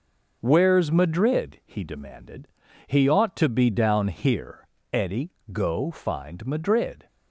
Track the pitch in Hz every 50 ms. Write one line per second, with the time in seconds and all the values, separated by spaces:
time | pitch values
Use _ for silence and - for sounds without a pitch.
0 | _ _ _ _ _ _ _ _ - 120 147 170 185 185 185 185 170 147 156 170
1 | 180 170 156 170 202 240 262 131 80 76 - _ _ _ - 107 90 78 82 71
2 | 71 67 62 60 - - 71 127 143 _ _ _ _ _ - - - _ 139 143
3 | 135 135 151 185 226 202 _ - 160 139 113 127 123 123 101 107 113 107 107 107
4 | 101 101 90 - - 135 120 82 62 62 - - _ _ _ _ _ _ - 120
5 | 98 87 95 117 151 180 _ _ _ - 92 104 98 85 82 92 131 165 156 -
6 | - 110 82 69 67 73 82 90 107 127 147 156 160 190 214 233 208 82 71 -
7 | - _ _ _ _ _